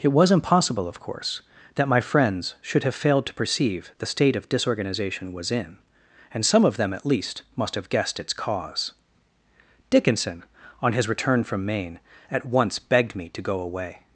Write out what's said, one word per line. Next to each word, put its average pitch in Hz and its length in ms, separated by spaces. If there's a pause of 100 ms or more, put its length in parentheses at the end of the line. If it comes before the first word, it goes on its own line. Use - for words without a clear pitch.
It 143 100
was 170 200
impossible, 160 560
of 85 120
course, - 420 (340)
that 139 120
my 123 140
friends 110 600
should - 220
have 131 120
failed 139 320
to - 80
perceive 107 640
the - 80
state 139 280
of 101 140
disorganization 101 800
was 90 200
in, 98 260 (560)
and 113 100
some 220 220
of 113 120
them 101 140
at 98 140
least - 380 (120)
must 110 200
have 98 140
guessed - 300
its - 140
cause. - 600 (1000)
Dickinson, 107 520 (380)
on 123 120
his 110 140
return 120 360
from 98 240
Maine, 92 320 (320)
at 131 140
once 120 340
begged 123 360
me 85 140
to 95 140
go 95 160
away. 90 420 (140)